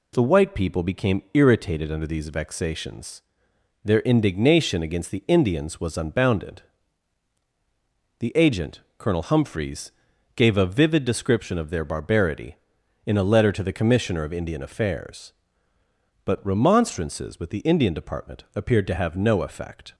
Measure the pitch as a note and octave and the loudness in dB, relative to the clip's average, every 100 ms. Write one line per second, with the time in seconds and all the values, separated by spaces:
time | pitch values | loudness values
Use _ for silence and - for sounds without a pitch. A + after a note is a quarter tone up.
0 | _ - B2 F#3+ G3 - F#2 F2+ F2 F2+ | _ -2 4 4 2 0 -2 0 -4 -2
1 | G2+ F#2+ _ C#3+ C#3 A2+ - D#2 D2+ D#2 | 0 -2 _ 4 6 4 0 -6 -4 -6
2 | D#2 D#2+ D2+ D#2 D2+ - E2+ D#2 - A1 | -4 -6 -6 -8 -8 -6 -6 -6 -10 -14
3 | - - _ _ _ _ _ _ G#2 A2 | -18 -20 _ _ _ _ _ _ 0 2
4 | - A#2+ G#2 F2+ B2 E3 - F2+ D#2+ E2+ | 4 2 2 2 4 4 2 -4 -4 -6
5 | F2 F#2+ - E3+ A#2 D#2+ D2+ - E2+ E2+ | -6 -10 2 2 4 -2 -6 -8 -6 -6
6 | D#2+ B2 B2+ G2+ - - _ _ _ _ | -4 0 0 0 -4 -18 _ _ _ _
7 | _ _ _ _ _ _ _ _ _ _ | _ _ _ _ _ _ _ _ _ _
8 | _ _ A#2 - E3 G2+ D2+ - _ _ | _ _ -2 4 4 2 -4 -10 _ _
9 | A#2 E2+ - D#3 D3 E2 C#2 C#2+ - _ | -2 -2 2 0 0 -6 -8 -10 -16 _
10 | _ _ _ - A#2 G2+ F#2 G#2+ D#3+ D#3+ | _ _ _ 2 4 4 0 2 2 2
11 | A#2+ A2 - A2+ - F2+ D2+ E2+ D#2 D#2+ | 0 -4 0 0 0 -6 -4 -6 -4 -6
12 | D2+ A2 F2 C#2 A#1 - _ _ _ _ | 0 2 2 -2 -12 -20 _ _ _ _
13 | - G#2 F#2+ A2+ G#2+ F#2+ F#2 - A2 A#2+ | -2 0 4 4 4 0 -6 0 2 2
14 | - E2+ D2+ E2+ E2 D#2 C#2 - G#2+ D2+ | 0 -6 -4 -6 -6 -8 -10 -4 -4 -4
15 | - - - _ _ _ _ _ _ _ | -10 -20 -20 _ _ _ _ _ _ _
16 | _ _ - F#2+ G2 F#2+ D3 A3 A#3+ - | _ _ -4 -4 0 2 4 4 2 -4
17 | D2+ - A1+ - E2+ G#2 D#3+ E3+ A2+ D2+ | -8 -8 -12 -10 -10 -4 0 2 2 -2
18 | - C#2 - C#2 _ G#2+ - A#2 F#2+ F2 | -8 -12 -12 -20 _ -10 0 0 0 -4
19 | E2+ F2 G#2+ G2+ C#2 - - - - | -4 -2 0 0 -2 -8 -14 -14 -20